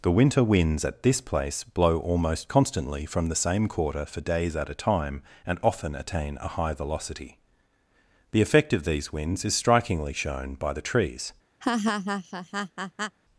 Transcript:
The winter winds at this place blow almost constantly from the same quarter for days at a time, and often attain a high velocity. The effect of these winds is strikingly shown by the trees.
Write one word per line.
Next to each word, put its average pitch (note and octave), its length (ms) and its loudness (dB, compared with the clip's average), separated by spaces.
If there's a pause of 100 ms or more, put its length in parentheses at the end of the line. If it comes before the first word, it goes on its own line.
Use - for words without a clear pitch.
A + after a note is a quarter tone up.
The F#2 80 4
winter B2+ 320 6
winds E2+ 400 4
at - 200 -6
this - 180 4
place C#2+ 420 -4
blow E2+ 360 2
almost E2+ 480 0
constantly D2 580 0
from E2+ 240 -2
the D#2+ 60 -2
same G2 320 0
quarter D2 380 -2
for - 140 -12
days E2+ 360 -2
at D2 140 -4
a C#2+ 60 -10
time, D2 460 -2 (240)
and F2 160 -4
often D#2+ 340 0
attain D2 460 -6
a E2 80 -8
high D#2+ 240 -2
velocity. D2 680 -8 (920)
The A2 100 4
effect D3 320 6
of D#2 120 0
these D2+ 260 0
winds D#2 340 -4
is G#2+ 100 0
strikingly F2+ 580 2
shown C2+ 420 -6
by C#2+ 180 -4
the D2+ 100 -6
trees. D2 500 -2 (2000)